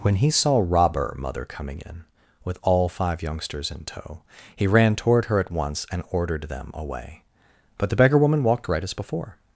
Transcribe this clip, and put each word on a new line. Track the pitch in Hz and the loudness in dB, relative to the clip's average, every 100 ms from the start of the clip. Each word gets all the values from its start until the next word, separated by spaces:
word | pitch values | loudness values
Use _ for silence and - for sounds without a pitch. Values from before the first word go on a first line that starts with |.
When | 104 | 2
he | 98 143 | 4 2
saw | - 147 131 90 | 2 2 2 4
Robber | 87 85 73 64 | 4 4 2 -4
Mother | - 65 62 | -4 -6 -6
coming | 65 - 71 69 | -10 -10 -10 -10
in, | - 82 - _ _ _ | -14 -16 -18 _ _ _
with | - - | -8 -2
all | - 90 90 | 2 2 2
five | - 90 85 | -2 -4 -2
youngsters | 78 78 - 76 71 | -6 -6 -8 -8 -8
in | 76 | -10
tow, | 80 - - - _ - - | -12 -14 -14 -18 _ -20 -20
he | - | -2
ran | 98 110 110 | 4 6 4
toward | 104 - 120 | 4 2 2
her | - 104 | 2 0
at | 90 | 0
once | 85 73 73 - | -2 -4 -6 -6
and | 87 - | -6 -4
ordered | 90 85 78 73 | -4 -2 -4 -6
them | 65 - | -10 -10
away. | - 76 62 - - _ _ _ _ _ - | -10 -8 -10 -12 -18 _ _ _ _ _ -6
But | 101 | -2
the | |
beggar | 107 131 147 | 4 6 6
woman | 147 151 | 4 2
walked | 120 120 - | 2 0 0
right | 80 | -4
as | 90 | -4
before. | - 101 165 135 - _ | -8 -8 -8 -8 -16 _